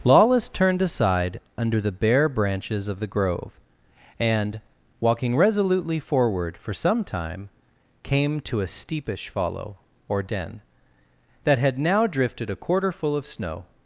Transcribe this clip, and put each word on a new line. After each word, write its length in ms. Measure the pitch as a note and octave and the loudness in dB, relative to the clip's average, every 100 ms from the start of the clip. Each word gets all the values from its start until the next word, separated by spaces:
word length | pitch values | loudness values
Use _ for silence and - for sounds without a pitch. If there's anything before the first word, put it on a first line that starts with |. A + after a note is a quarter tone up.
Lawless 460 | A#2 D3+ A3+ B3+ - | 8 8 8 4 0
turned 320 | - F#3+ F#3 | 0 0 2
aside 580 | F3+ - G2+ F#2 F2+ F2+ _ - | -2 2 2 2 0 -6 _ -4
under 220 | A#2 A2 | 0 0
the 120 | G#2 | -2
bare 360 | F#2 A2 B2+ D3+ | 0 2 4 2
branches 600 | B2 G2+ F#2+ - G#2 G2+ | 0 0 -2 -4 -4 -4
of 120 | F#2+ | -4
the 80 | G#2 | -4
grove, 440 | G#2 F#2+ F2 - - _ _ _ _ - _ | 0 0 -2 -6 -16 _ _ _ _ -20 _
and, 400 | A2+ A2 G#2 G#2+ _ _ _ _ | 0 0 -2 -6 _ _ _ _
walking 380 | A2+ A#2 B2 B2 | 0 2 0 4
resolutely 640 | G3+ G#3 F#3+ F#3 D#3+ D#3+ | 4 2 0 0 0 -6
forward 580 | - C3+ A#2+ F#2+ E2+ - | 0 2 2 0 -4 -6
for 160 | - | -8
some 300 | G2+ E3+ A#3 | -2 0 0
time, 460 | - F#2 E2 F2 G2+ _ _ _ _ _ | -4 -6 -6 -8 -14 _ _ _ _ _
came 380 | - C#3 C#3+ D3+ | -2 0 0 -2
to 220 | - A2+ | -4 -4
a 60 | F#2+ | -2
steepish 600 | - - D#3 B2+ F#2+ - | -4 -4 -6 -6 -8 -6
follow 480 | G2+ F2+ F#2 F#2+ G2 _ _ - | -2 -2 -4 -10 -14 _ _ -4
or 140 | G2+ | -4
den, 380 | G2 G2+ E2+ G#2+ _ _ _ _ _ _ _ _ | -2 -6 -6 -12 _ _ _ _ _ _ _ _
that 160 | - C3 | 0 2
had 180 | C3+ B2+ | 2 0
now 300 | D#3 G3+ A3+ | 0 2 0
drifted 420 | C#3+ B2+ - G#2+ | 0 -2 -2 -6
a 60 | |
quarter 360 | G2 - F#3 F#3+ | -6 0 0 0
full 240 | E3+ D3+ | -2 -2
of 120 | D3 - | -2 -6
snow. 380 | - F2 E2+ F2+ _ | -6 -6 -6 -12 _